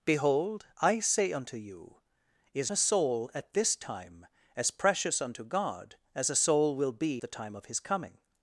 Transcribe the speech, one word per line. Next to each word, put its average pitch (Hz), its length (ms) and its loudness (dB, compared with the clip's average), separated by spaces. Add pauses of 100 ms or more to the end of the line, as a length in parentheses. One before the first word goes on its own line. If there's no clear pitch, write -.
Behold, 151 600 2 (160)
I 208 180 4
say 202 320 2
unto 131 260 -8
you, 98 400 -14 (560)
is 135 180 -2
a 202 60 -2
soul 131 580 2
at - 180 -10
this 220 240 0
time 90 500 -12 (300)
as 120 140 0
precious - 500 0
unto 120 240 -8
God 113 520 -6 (180)
as 135 160 -2
a 139 40 -4
soul 151 420 4
will 135 160 0
be 127 300 -2
the 120 60 -8
time 107 280 -10
of 101 100 -14
his 117 140 -6
coming? 160 380 -6 (240)